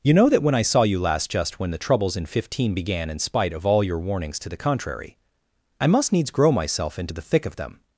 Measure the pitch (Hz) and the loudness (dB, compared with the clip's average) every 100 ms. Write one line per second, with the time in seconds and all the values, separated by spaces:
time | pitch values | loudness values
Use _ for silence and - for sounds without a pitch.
0 | 139 165 262 269 147 127 110 131 110 95 | 6 6 8 6 4 2 2 4 4 2
1 | 90 78 - 92 87 - 92 80 - 123 | 0 -2 -2 -4 -4 -4 -6 -6 0 0
2 | 95 87 80 117 - - 117 95 87 87 | 2 -4 -4 -6 -6 -4 -2 -2 -4 -4
3 | 80 78 - 120 92 80 98 107 98 82 | -4 -6 -4 -2 -2 -2 2 2 2 -4
4 | 90 98 78 - - 80 143 131 - 60 | -4 -6 -6 -10 -12 -6 -4 -4 -6 -10
5 | - _ _ _ _ _ _ _ 143 233 | -12 _ _ _ _ _ _ _ 2 2
6 | 285 180 147 - 151 117 78 - 78 - | 2 0 0 2 2 2 -2 -4 -6 -6
7 | 85 82 - - - 78 67 - _ | -8 -10 0 0 0 -10 -12 -14 _